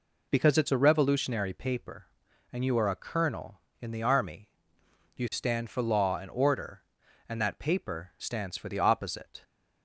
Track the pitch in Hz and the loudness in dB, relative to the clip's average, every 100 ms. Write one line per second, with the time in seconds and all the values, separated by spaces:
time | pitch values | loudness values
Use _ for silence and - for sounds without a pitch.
0 | _ _ _ 135 151 143 147 127 143 156 | _ _ _ 4 6 4 2 4 6 6
1 | 139 143 - 113 98 92 127 123 - 85 | 4 2 0 -2 -4 -4 -4 -4 -6 -16
2 | - _ _ _ _ 123 131 117 104 92 | -18 _ _ _ _ -4 0 2 2 -2
3 | - 165 160 95 85 101 _ _ 117 113 | -4 -2 0 -2 -10 -18 _ _ -8 -2
4 | 117 135 95 76 - _ _ _ _ _ | 2 2 0 -10 -18 _ _ _ _ _
5 | _ - 120 - 123 117 117 - 117 104 | _ -6 -6 -2 -2 -2 -4 -4 0 2
6 | 98 90 92 - 139 123 80 - _ _ | 2 0 -4 0 0 0 -6 -14 _ _
7 | _ _ - 113 104 - 147 185 - 82 | _ _ -10 -2 -2 -2 -4 -4 -4 -8
8 | 87 _ - 113 95 - 98 98 95 113 | -10 _ -6 -6 -6 -8 -6 2 2 2
9 | 95 - - - _ _ _ _ | -2 -10 -12 -20 _ _ _ _